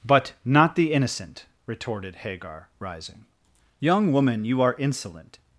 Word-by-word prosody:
"But 140 -2 +3
not 150 +7 +5
the 165 -3 +2
innocent," 130 -5 -3 0.2
retorted 105 -5 -9
Hagar, 90 -2 -12
rising. 90 -5 -13 0.5
"Young 180 +1 +2
woman, 125 -6 +1
you 130 +2 0
are 125 -1 +3
insolent!" 130 - -6
125 Hz, 130 wpm, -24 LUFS, 95-140 Hz, 0.5 s, not